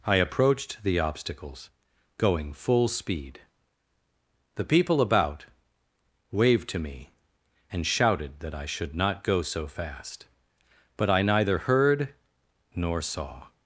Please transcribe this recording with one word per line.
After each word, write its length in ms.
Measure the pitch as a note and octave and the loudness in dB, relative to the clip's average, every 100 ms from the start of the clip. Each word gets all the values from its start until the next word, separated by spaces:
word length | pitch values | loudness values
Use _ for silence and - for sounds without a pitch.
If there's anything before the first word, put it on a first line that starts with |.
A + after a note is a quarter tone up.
I 100 | - | 2
approached 680 | G2 F2+ - C3+ C3 - - | 2 2 2 2 2 -4 -6
the 160 | G2+ F2 | -2 0
obstacles, 680 | D#2 D2+ - D#2 D2 C#2 - _ _ _ _ - | 0 -4 -10 -10 -12 -14 -20 _ _ _ _ 0
going 360 | G#2+ E2+ D2+ | 2 2 -4
full 340 | D2 - B2 A#2+ | -8 0 2 2
speed. 540 | - - E2+ C2+ - _ _ _ _ _ _ _ _ _ _ _ | -2 -6 -6 -6 -16 _ _ _ _ _ _ _ _ _ _ _
The 80 | - | -8
people 360 | F#2 D#3+ F3 D#3 | 2 2 4 2
about 460 | A2+ G#2+ D2+ D2+ - _ _ _ _ _ _ _ _ | 4 4 2 -4 -18 _ _ _ _ _ _ _ _
waved 380 | G2 B2 A#2 - | 2 4 4 0
to 100 | F2+ | -6
me 340 | D2+ C2 C2 _ _ _ _ _ _ | -6 -10 -16 _ _ _ _ _ _
and 140 | F#2 | -4
shouted 540 | D#2+ - A#2+ F2 D2 C#2+ | -2 2 2 2 -4 -8
that 160 | D#2+ | -10
I 100 | D2 | -8
should 300 | D2 - D#2 | -8 -6 -6
not 280 | D#2+ G2 F#2 | 0 -2 0
go 200 | - F#2 | 0 0
so 240 | E2 E2 D2+ | 0 -6 -6
fast, 600 | - E2 D2 - - - _ _ _ _ _ _ - | -8 -8 -10 -14 -16 -20 _ _ _ _ _ _ -2
but 120 | G2 | 2
I 140 | F#2+ | 4
neither 360 | G2+ G#2 G2+ F#2 | 4 4 2 0
heard 560 | - C3 C#3 C#3+ C#3 - _ _ _ _ _ | 2 4 4 2 -2 -8 _ _ _ _ _
nor 260 | - E2+ E2+ | -4 -2 -2
saw. 460 | - - C#2+ B1+ - _ | -4 -8 -10 -12 -18 _